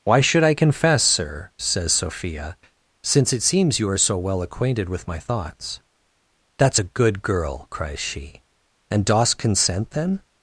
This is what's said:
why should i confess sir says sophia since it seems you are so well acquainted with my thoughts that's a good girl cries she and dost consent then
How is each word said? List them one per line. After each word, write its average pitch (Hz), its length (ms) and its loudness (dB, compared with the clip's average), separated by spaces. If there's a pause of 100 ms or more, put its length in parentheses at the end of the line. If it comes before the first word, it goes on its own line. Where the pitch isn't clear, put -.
why 113 180 6
should 165 220 4
i 156 120 4
confess 156 480 4
sir - 540 -2
says - 360 -2
sophia 80 640 -4 (480)
since 135 300 2
it 117 100 -4
seems 180 360 2
you 107 100 0
are 95 80 0
so 98 200 0
well 92 240 -2
acquainted 110 480 -2
with 90 180 -6
my 85 120 -8
thoughts - 640 -8 (800)
that's 139 200 4
a 104 80 0
good 107 380 0
girl 80 480 -4
cries 73 300 -8
she - 420 -10 (480)
and 101 140 2
dost 113 340 2
consent 101 540 -2
then 180 280 -2 (220)